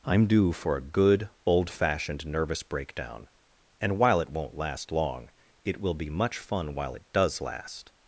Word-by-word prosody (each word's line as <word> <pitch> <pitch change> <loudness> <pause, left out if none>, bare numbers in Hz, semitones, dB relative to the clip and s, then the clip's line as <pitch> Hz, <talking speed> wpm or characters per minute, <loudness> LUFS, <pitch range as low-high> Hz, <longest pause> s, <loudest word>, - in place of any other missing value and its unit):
I'm 105 +5 +5
due 105 -4 +6
for 80 - -1
a - - -8
good 100 +9 +4 0.2
old 90 0 +4
fashioned 75 -3 -2
nervous 80 0 -2
breakdown - - -8 0.5
and 95 0 0
while 125 -5 +6
it 80 - -3
won't 75 -1 -7
last 75 -4 -5
long 80 -7 -2 0.3
it - - -3
will 95 -3 -1
be 80 -1 -7
much 75 - -1
fun 75 -2 -5
while 70 -3 -5
it - - -14
does - - +3
last." - - -9
80 Hz, 180 wpm, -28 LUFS, 75-95 Hz, 0.5 s, due